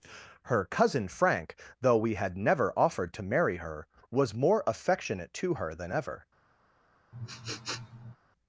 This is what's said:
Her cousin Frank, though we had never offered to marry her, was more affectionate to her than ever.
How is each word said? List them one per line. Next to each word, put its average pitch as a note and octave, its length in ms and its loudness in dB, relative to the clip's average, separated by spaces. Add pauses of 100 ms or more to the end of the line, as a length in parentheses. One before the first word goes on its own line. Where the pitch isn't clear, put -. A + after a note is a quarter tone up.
(440)
Her A2 200 2
cousin C3+ 440 2
Frank, B2+ 520 0 (180)
though A#2+ 180 6
we A2 180 2
had F#2+ 200 -2
never A2+ 400 2
offered B2+ 380 2
to G#2+ 100 -8
marry A2 340 0
her, D#2+ 280 -8 (240)
was B2+ 240 2
more D3+ 320 2
affectionate A2+ 680 0
to F3+ 200 -2
her E2 240 -2
than F2 160 -6
ever. B2 340 -6 (2250)